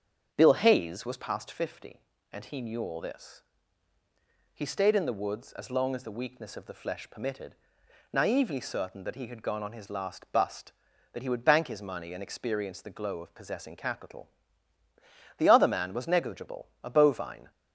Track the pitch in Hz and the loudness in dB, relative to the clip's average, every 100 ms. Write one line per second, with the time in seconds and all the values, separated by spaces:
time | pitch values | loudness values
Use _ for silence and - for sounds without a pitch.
0 | _ _ _ - 156 131 226 151 85 85 | _ _ _ 6 8 8 6 6 2 -8
1 | 120 - - 107 - - 165 - - - | -8 -8 -6 -6 -6 -6 -6 -6 -20 -20
2 | _ _ _ 104 - 139 117 113 98 82 | _ _ _ -14 -8 -8 -6 -4 -4 -6
3 | 90 - - - _ _ _ _ _ _ | -8 -10 -16 -20 _ _ _ _ _ _
4 | _ _ _ _ _ _ 143 - 202 208 | _ _ _ _ _ _ -6 2 4 4
5 | 151 101 101 107 - - - 127 131 127 | 0 -2 -2 -4 -8 -14 -4 -2 0 -2
6 | 123 104 123 - 107 107 92 98 104 92 | -6 -8 -8 -10 -12 -12 -12 -8 -6 -6
7 | - - 131 135 71 - _ _ _ - | -10 -6 -6 -6 -14 -16 _ _ _ -20
8 | _ 139 160 262 226 139 - 107 92 101 | _ 0 2 2 0 -4 -4 -4 -6 -6
9 | 95 101 117 117 113 107 104 113 98 101 | -8 -8 -10 -6 -4 -4 -6 -10 -8 -6
10 | 95 - - 113 - - - _ _ _ | -6 -8 0 2 2 -2 -18 _ _ _
11 | _ 123 127 120 123 151 156 101 98 90 | _ -8 -4 2 4 4 2 -8 -6 -6
12 | 85 90 98 - 120 107 101 92 104 92 | -8 -10 -10 -6 -2 -2 -2 -8 -14 -8
13 | 104 90 87 - 98 90 - 85 131 120 | -6 -6 -10 -16 -10 -8 -8 -6 -6 -6
14 | - 55 50 _ _ _ _ _ _ _ | -10 -16 -18 _ _ _ _ _ _ _
15 | _ - - - 165 240 160 95 92 104 | _ -20 -20 0 8 8 8 2 -2 -4
16 | 123 175 131 92 82 - - _ 123 131 | 2 0 0 -10 -10 -10 -12 _ 2 6
17 | 151 120 69 55 60 _ _ | 6 4 -8 -10 -20 _ _